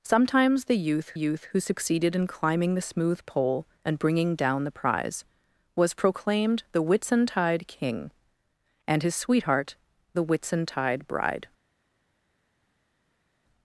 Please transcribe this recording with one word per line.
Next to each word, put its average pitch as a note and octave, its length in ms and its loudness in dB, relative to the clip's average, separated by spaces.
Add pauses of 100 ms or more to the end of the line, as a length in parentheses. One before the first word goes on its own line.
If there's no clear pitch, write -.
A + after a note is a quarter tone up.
Sometimes C4 600 4
the B3 120 2
youth D#3 360 0
youth D3+ 400 -2
who F#3+ 80 2
succeeded E3+ 540 0
in F#3 140 0
climbing F3 480 0
the F#3 60 -2
smooth E3+ 440 -2
pole C3 400 -2 (180)
and D#3 140 -2
bringing E3 380 2
down C#3 280 0
the C#3+ 80 -4
prize - 520 -2 (520)
was F3 180 2
proclaimed G#3 760 0
the E3 120 0
Whitsuntide F3+ 840 0
King A2 440 -6 (760)
and D3+ 160 0
his E3+ 140 -2
sweetheart D3+ 600 0 (380)
the F3 100 0
Whitsuntide D3+ 840 -2
Bride. - 400 -4 (2250)